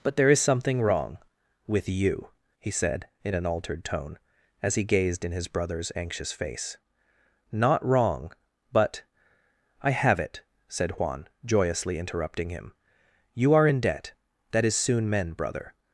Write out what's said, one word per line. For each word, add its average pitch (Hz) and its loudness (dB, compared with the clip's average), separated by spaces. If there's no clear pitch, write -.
But 139 -2
there 139 6
is 147 6
something 127 2
wrong 82 0
with 104 0
you," 95 0
he - -8
said 80 -2
in 98 -2
an 87 -2
altered 85 -4
tone, 76 -8
as 101 0
he 110 0
gazed 92 2
in 87 -4
his 87 -6
brother's 85 -4
anxious 85 -8
face. - -8
"Not 117 2
wrong, 101 2
but" - 2
"I 139 0
have 123 4
it!" - -8
said - -4
Juan, 69 -6
joyously 92 0
interrupting 85 -6
him. 71 -12
"You 131 4
are 156 6
in 139 4
debt. 90 -2
That 113 2
is 110 4
soon 113 0
mend, 90 -2
brother. - -6